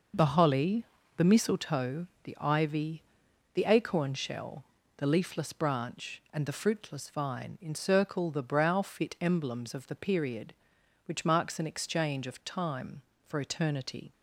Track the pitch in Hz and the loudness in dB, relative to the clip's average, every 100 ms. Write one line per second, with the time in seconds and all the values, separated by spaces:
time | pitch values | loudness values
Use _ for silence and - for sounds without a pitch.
0 | _ 190 151 151 165 135 165 226 - _ | _ 2 4 6 6 6 2 0 -6 _
1 | _ - 175 226 - 196 - 143 127 147 | _ 2 6 6 6 -2 0 -2 -2 -6
2 | 175 _ - - 147 151 156 151 156 160 | -10 _ -16 -6 0 2 2 -2 -4 -8
3 | _ _ _ _ _ - 190 185 - 175 | _ _ _ _ _ -2 4 4 4 0
4 | 139 135 - - 110 143 - _ _ - | 0 -4 -6 -8 -10 -14 -18 _ _ -4
5 | 143 165 175 - 147 - 151 127 120 - | 2 2 2 -6 -8 -2 0 0 -4 -10
6 | - - _ 156 143 139 202 220 - 143 | -14 -14 _ -4 -4 0 -2 -2 -8 -14
7 | - - 143 120 117 - 160 151 - 190 | -8 -4 -4 -6 -10 -12 -10 -6 4 4
8 | 202 - 175 147 123 147 160 190 196 - | 4 -2 -2 -4 0 2 4 2 -2 -6
9 | 160 - 175 175 143 120 117 139 - 143 | -6 -2 2 2 0 -4 -8 -10 -10 -8
10 | - 185 139 113 - _ _ _ _ _ | -2 0 0 -6 -12 _ _ _ _ _
11 | - 160 165 165 175 - 160 - - 170 | -8 -2 2 2 2 -6 -6 -6 -4 -2
12 | 151 139 127 - - - 170 131 - 139 | 0 -2 -6 -10 -8 -4 -4 -4 -8 -14
13 | _ _ _ 151 135 - 160 143 - - | _ _ _ -6 -4 -2 0 0 -6 -12
14 | - _ | -14 _